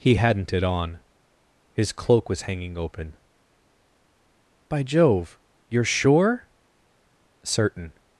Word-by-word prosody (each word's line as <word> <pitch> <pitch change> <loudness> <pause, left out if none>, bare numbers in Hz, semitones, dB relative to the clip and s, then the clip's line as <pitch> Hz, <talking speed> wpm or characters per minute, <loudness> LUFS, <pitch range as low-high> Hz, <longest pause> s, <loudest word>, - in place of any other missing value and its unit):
He 125 -2 +5
hadn't 105 -6 +1
it 90 0 0
on. 85 -2 -3 0.7
His 110 -2 -1
cloak 115 -5 +2
was 95 - -4
hanging 90 -2 -8
open." 80 -1 -9 1.5
"By 150 -2 -2
Jove! 135 - +2 0.3
You're 120 0 +2
sure?" 180 - +3 0.9
"Certain. 85 -3 -2
100 Hz, 105 wpm, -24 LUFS, 85-130 Hz, 1.5 s, He